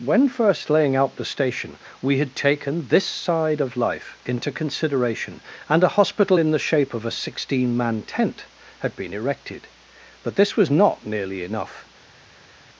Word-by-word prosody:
When 205 - +5
first 220 - +1
laying 150 -3 +4
out 135 0 +1
the - - -4
station, 130 -4 -3 0.2
we 135 +1 +2
had 135 -2 -2
taken 145 +1 0
this 190 - +4
side 160 -5 0
of 130 -3 -2
life 120 - -2
into 125 +3 -3
consideration, 140 -5 -2 0.3
and 160 +4 +5
a 180 - +4
"hospital" 195 -2 +4
in 160 -2 +3
the 155 - +2
shape 145 -5 +1
of 115 -2 -5
a 115 - -2
sixteen 125 0 -2
man 115 -3 -1
tent - - -3 0.3
had - - -3
been 95 0 -8
erected; 120 +6 -6 0.5
but - - -6
this 200 +3 +3
was 200 -8 +5
not 190 +9 +4
nearly 95 -3 -4
enough. 90 - -7
140 Hz, 165 wpm, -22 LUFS, 125-160 Hz, 0.5 s, When